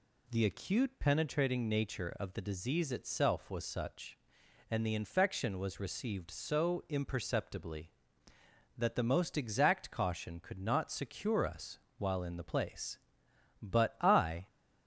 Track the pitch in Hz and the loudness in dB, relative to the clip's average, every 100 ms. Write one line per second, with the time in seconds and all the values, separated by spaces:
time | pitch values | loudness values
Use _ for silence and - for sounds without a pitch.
0 | _ _ _ 113 107 - - 208 269 _ | _ _ _ 2 2 0 0 2 2 _
1 | 147 147 156 - 135 127 113 107 110 - | 2 2 2 2 2 2 2 2 0 -2
2 | 87 - 95 98 95 92 110 160 151 120 | -4 -4 -4 -4 -4 -2 0 0 0 -4
3 | - - 139 87 - 90 - - 78 - | -6 2 2 2 -4 -6 -4 -4 -6 -8
4 | - - _ _ _ - - 113 110 107 | -18 -18 _ _ _ -20 -4 -2 0 0
5 | 104 - 190 - 120 95 95 - 95 - | 0 2 2 0 -4 -2 -4 -4 -6 -4
6 | 120 98 85 - - 151 170 180 - 143 | -4 -6 -6 -12 -2 0 2 -2 -2 -4
7 | 139 127 - 113 - - 90 78 82 _ | -2 -4 0 -2 -2 -8 -6 -8 -8 _
8 | _ _ - - - - _ - 117 - | _ _ -20 -20 -20 -20 _ -2 0 0
9 | 117 147 170 - 120 107 151 190 - - | 2 2 2 -4 -2 4 4 4 -4 0
10 | 95 87 - 85 - 95 98 139 - - | 0 0 -6 -10 -10 -6 0 0 0 -6
11 | 139 - 208 214 82 78 - - _ _ | -8 -4 0 2 0 -2 -12 -16 _ _
12 | 98 92 87 85 - 143 98 - - - | 0 0 -2 -6 -2 -2 -2 -6 -10 -10
13 | _ _ _ _ _ _ 98 113 113 - | _ _ _ _ _ _ 0 4 4 4
14 | 180 202 82 82 92 _ _ _ | 6 6 4 -4 -8 _ _ _